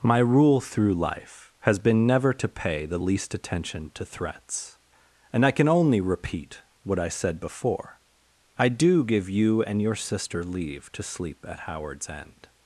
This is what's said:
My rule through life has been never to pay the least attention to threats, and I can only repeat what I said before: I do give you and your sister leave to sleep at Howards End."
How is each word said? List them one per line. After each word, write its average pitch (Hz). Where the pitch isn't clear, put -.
My 120
rule 131
through 104
life -
has 107
been 113
never 127
to -
pay 78
the 85
least 92
attention 85
to -
threats, -
and 123
I 135
can 147
only 156
repeat 90
what 95
I 85
said 82
before: -
I 123
do 156
give 104
you 110
and 104
your 107
sister -
leave 87
to -
sleep -
at -
Howards 76
End." 76